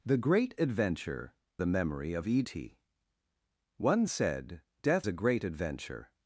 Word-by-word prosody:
THE 135 +3 +3
GREAT 195 - +3
ADVENTURE: 100 - -1 0.2
THE 90 - -2
MEMORY 85 -4 -1
OF 85 +5 -4
E 125 +4 +4
T 125 - -9 1.0
ONE 225 +3 +4
said,' 80 - -1 0.2
Death 170 +6 +3
a 105 - 0
great 115 +5 +1
adventure.' 80 -6 -6
100 Hz, 135 wpm, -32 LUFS, 85-135 Hz, 1.0 s, E